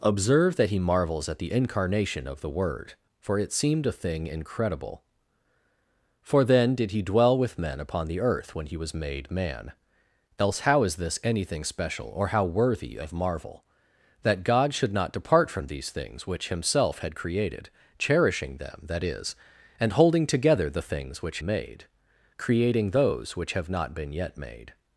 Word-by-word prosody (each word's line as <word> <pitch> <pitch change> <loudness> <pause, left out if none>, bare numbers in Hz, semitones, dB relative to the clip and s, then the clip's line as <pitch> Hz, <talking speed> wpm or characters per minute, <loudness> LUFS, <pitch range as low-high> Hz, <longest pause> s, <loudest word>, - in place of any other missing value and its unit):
Observe 135 - +5
that 105 - +3
he 100 - 0
marvels 85 -3 0
at 80 - -6
the 85 - -7
Incarnation 105 - 0
of 70 - -10
the - - -6
Word, - - -4 0.2
for 100 - -2
it 105 - -2
seemed 150 0 +2
a - - +2
thing 80 -2 -5
incredible: 80 -1 -5 1.2
for 140 -2 +5
then 125 -1 +6
did 120 -5 -1
He 105 0 -2
dwell 120 +7 +5
with 125 -6 -1
men 75 -5 -5
upon 80 +3 -5
the 85 +3 -4
earth - - -1
when 80 -1 -6
He 80 +3 -8
was 80 -1 -7
made 70 -3 -7
Man. 90 -7 -5 0.7
Else 100 0 +1
how 140 +1 +6
is 90 - +1
this 85 -1 -3
anything 95 -9 -2
special - - -4
or 100 +1 0
how 105 -3 +3
worthy 110 +6 0
of 80 +3 -10
marvel, 85 -1 -5 0.6
that 100 -3 +2
God 130 +6 +4
should - - 0
not 100 -3 -2
depart 165 +1 +4
from 70 - -6
these 70 -1 -7
things - - -9
which - - -5
Himself 85 -3 +2
had - - -6
created, 95 +2 -4 0.3
cherishing 65 0 +2
them - - -12
that 85 +2 -5
is, 90 - -4 0.4
and 115 -2 +1
holding 165 +2 +6
together 145 - +3
the - - -3
things 70 -1 -8
which - - -6
made, - - -5 0.5
creating 120 -4 +2
those - - +1
which - - -3
have - - -4
not - - -3
been 75 -3 -8
yet 90 +4 -6
made? - - -14
95 Hz, 175 wpm, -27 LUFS, 80-120 Hz, 1.2 s, then